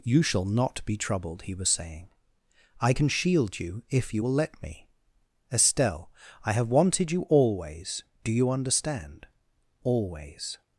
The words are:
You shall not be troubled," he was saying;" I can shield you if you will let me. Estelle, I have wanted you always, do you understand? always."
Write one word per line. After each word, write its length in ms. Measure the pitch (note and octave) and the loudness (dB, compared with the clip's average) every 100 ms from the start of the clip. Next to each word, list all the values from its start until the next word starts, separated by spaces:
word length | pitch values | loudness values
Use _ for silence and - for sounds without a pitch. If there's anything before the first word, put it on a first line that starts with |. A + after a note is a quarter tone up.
You 200 | A#2 C#3 | 4 2
shall 220 | D#3+ G2+ | 4 0
not 380 | F#2+ G#2+ B2+ - | 0 0 0 -4
be 120 | - G#2 | -6 -6
troubled," 460 | - G2 F2 E2+ | -4 -4 -6 -10
he 100 | - | -10
was 160 | F#2+ F#2 | -4 -2
saying;" 400 | - E2 D#2+ F2+ _ _ _ _ _ _ - | -2 -4 -14 -18 _ _ _ _ _ _ 0
I 140 | A#2+ | 2
can 180 | C3 C#3+ | 4 2
shield 500 | - F3+ F3 G#2 - | 2 2 2 2 -4
you 240 | F2 G#2 - | -8 -10 -2
if 240 | C3 A#2 | -2 0
you 100 | G#2+ | -2
will 120 | A#2 | 0
let 280 | C3+ D#3 - | 0 -2 -6
me. 260 | D2+ D#2+ _ _ _ _ _ _ _ | -14 -14 _ _ _ _ _ _ _
Estelle, 580 | A#2 - - A#2+ D#2 - - - - | 2 2 4 0 -2 -14 -20 -20 -8
I 80 | - | -2
have 160 | G#2+ A#2 | 0 4
wanted 420 | C3 F#3 - E3+ | 4 4 2 0
you 120 | F3+ | -2
always, 800 | - D3+ B2 G2 D#2+ D#2 F#2+ - - _ | 4 6 6 0 -8 -12 -10 -12 -12 _
do 100 | - | -2
you 180 | A2+ B2+ | 0 2
understand? 760 | C3 C3 - D#3 C3+ D2 D2 - _ _ _ _ _ | 0 0 -2 -2 -8 -10 -18 -20 _ _ _ _ _
always." 760 | B2+ B2 G2 D#2 D2 - - - _ | 0 0 -2 -8 -14 -14 -14 -14 _